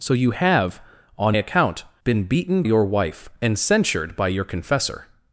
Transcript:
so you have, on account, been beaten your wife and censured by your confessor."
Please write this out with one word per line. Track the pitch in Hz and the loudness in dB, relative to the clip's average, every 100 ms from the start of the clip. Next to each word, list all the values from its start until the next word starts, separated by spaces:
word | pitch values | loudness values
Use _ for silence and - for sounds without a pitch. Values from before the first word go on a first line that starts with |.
so | - | 0
you | 127 123 | 2 2
have, | 113 180 160 107 - - - _ - | 2 2 2 0 -6 -20 -20 _ -2
on | 107 | 0
account, | 107 - 185 147 - - _ | 0 0 0 0 -2 -16 _
been | - 110 | -2 0
beaten | 95 151 180 190 | 0 -2 0 0
your | 131 110 101 | 2 2 2
wife | 101 85 - - - | 0 -2 -6 -20 -4
and | 117 104 | -2 -2
censured | - 208 - 90 80 - | 2 2 2 -2 -6 -4
by | 95 | -2
your | 95 | -2
confessor." | 95 90 - 143 - - - _ _ | -4 -8 -2 -2 -2 -8 -16 _ _